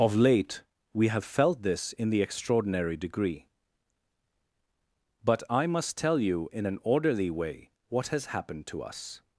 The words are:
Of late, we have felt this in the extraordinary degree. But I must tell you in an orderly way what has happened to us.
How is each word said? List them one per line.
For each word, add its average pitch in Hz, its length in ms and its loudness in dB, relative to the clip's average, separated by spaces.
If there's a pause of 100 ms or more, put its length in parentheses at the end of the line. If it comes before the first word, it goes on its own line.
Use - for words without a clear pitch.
Of 107 140 4
late, 117 480 4 (300)
we 110 140 4
have 107 180 -2
felt 135 360 2
this 92 300 -2
in 110 180 -4
the 107 120 2
extraordinary 92 720 0
degree. 87 520 -4 (1800)
But 117 240 4
I 131 160 2
must 170 320 -2
tell 160 200 2
you 90 360 0
in 107 120 -4
an 98 180 -2
orderly 120 460 2
way 80 420 -6 (180)
what 123 180 -2
has - 240 -4
happened 82 360 -6
to 78 140 -8
us. - 380 -14 (180)